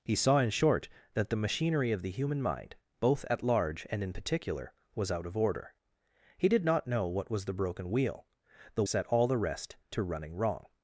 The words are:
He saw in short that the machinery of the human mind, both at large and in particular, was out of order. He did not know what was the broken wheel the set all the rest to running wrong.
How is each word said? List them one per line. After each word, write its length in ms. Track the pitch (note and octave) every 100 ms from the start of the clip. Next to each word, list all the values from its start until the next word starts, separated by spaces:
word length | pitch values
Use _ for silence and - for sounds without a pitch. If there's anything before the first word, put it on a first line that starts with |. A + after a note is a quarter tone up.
He 120 | -
saw 240 | G#2+ C3 C#3
in 100 | A#2+
short 400 | - D#3 G2 - - _
that 160 | - G#2+
the 60 |
machinery 560 | G#2+ G#2+ - E3 D#3 B2
of 100 | G2+
the 100 | F#2+
human 300 | G2 C#3+ D3
mind, 340 | A#2 B1+ G1+ - _ _
both 260 | A#2+ C#3 -
at 140 | A#2+
large 420 | A#2+ A#2 D#2+ D#2+ -
and 140 | G#2
in 100 | F#2+
particular, 600 | F#2 - D#3+ - D2 B1+ _ _
was 160 | - G2
out 140 | E2+
of 120 | F2 G#2
order. 360 | A2 F2 - _ _ _ _ _ _ -
He 120 | F#3
did 160 | A3+
not 220 | D#3+ D#3+ B2
know 200 | A#2+ F2+
what 220 | F#2 -
was 160 | G#2+
the 80 | G2
broken 380 | F#2+ F#2 - F2+
wheel 340 | A#2+ B2 - _ _ _ - -
the 80 | - G2+
set 200 | G2+ -
all 200 | A#2 B2
the 100 | B2+
rest 380 | F2+ C#2 - - _
to 100 | -
running 320 | F2+ D#2+ D#2
wrong. 320 | E2+ A2 F2 - _